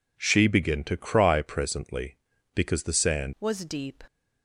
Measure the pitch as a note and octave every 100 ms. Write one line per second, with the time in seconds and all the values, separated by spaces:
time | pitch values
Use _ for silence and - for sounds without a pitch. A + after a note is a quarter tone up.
0 | _ _ - G#2+ G#2+ G#2 D#2+ D2 D2 F2+
1 | - A2 F#2+ D2+ - - C#2 - - B1+
2 | C2 _ _ _ _ - F2 E2 - -
3 | - D2+ C2+ - G#3+ G3+ E3+ D3 C#3 _
4 | - _ _ _